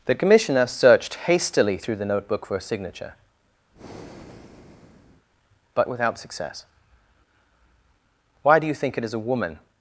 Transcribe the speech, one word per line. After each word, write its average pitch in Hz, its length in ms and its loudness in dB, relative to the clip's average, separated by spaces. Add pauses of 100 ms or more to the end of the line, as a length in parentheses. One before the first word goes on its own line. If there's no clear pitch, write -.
The 131 100 2
commissioner 170 500 4
searched - 500 4 (100)
hastily 135 520 2
through 107 220 -6
the 101 80 -4
notebook 101 400 -4
for 101 100 -6
a 95 60 -4
signature, - 540 -10 (2500)
but 123 120 2
without 117 320 -2
success. - 460 -12 (1800)
"Why 151 180 6
do 156 80 0
you 151 60 -2
think 135 240 -4
it 120 80 -4
is 110 80 -6
a 117 60 -4
woman? 107 400 -4 (220)